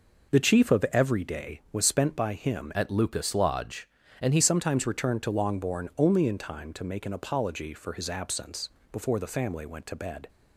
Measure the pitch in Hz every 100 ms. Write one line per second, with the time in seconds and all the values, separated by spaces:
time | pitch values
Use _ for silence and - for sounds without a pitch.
0 | _ _ _ 139 - 226 240 110 107 120
1 | 135 110 85 78 - - _ 107 - -
2 | 143 - 110 101 143 95 73 98 104 98
3 | 113 - - 101 90 65 60 - - _
4 | _ - 131 156 - 170 165 135 120 107
5 | 131 117 117 104 104 101 92 87 87 -
6 | 160 190 143 101 - 76 76 - 92 98
7 | 101 95 - 143 104 78 78 78 - 82
8 | 87 - 90 - - - - _ _ 107
9 | - 110 90 135 120 80 76 80 - 80
10 | 92 71 - _ _